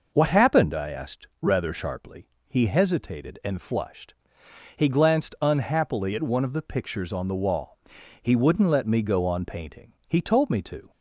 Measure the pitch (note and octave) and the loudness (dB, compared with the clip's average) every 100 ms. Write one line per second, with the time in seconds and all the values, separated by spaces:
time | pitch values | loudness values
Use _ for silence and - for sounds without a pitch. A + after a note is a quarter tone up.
0 | _ D3 D#3 F#3 B3 C4 D#2 D#2 D2 C#2 | _ 0 4 4 6 4 4 -2 -6 -8
1 | C#2 - - _ D#3+ F#2+ E2+ - D2+ C2 | -10 -16 -20 _ 0 0 0 -4 -6 -8
2 | - E2+ - _ _ B2+ A2+ C#3 F#3+ E3+ | -12 -20 -20 _ _ 0 2 2 2 0
3 | - D#2+ C2 - G2+ F#2 - A#2 - - | -6 -12 -12 -8 -6 -6 -4 -6 -6 -12
4 | - _ _ _ - - - - D3+ C3 | -20 _ _ _ -20 -20 -20 -2 0 4
5 | D#3+ D#3+ - - D3 D3 B2+ D#3 D3 A2+ | 4 2 -2 -2 0 0 0 -2 -2 -2
6 | F#2+ G#2 D3+ A#2+ C3 D3+ - C3 - G#2 | -2 -2 -2 -2 -2 -6 -6 -8 -6 -6
7 | F2+ F#2+ F#2 F#2+ F#2+ E2+ C2 _ _ - | -4 -4 -4 -2 0 -2 -4 _ _ -20
8 | - - A#2 A#2+ C#3 F3 F#3+ D3 A2 A2+ | -20 -8 0 2 4 4 2 2 2 0
9 | G#2+ F#2+ F2+ F2 F2+ F2 D#2+ - - _ | 2 0 0 -2 -4 -8 -12 -16 -20 _
10 | _ - - A#3 C#4+ A2+ - - - _ | _ -2 2 0 2 -2 -4 -14 -16 _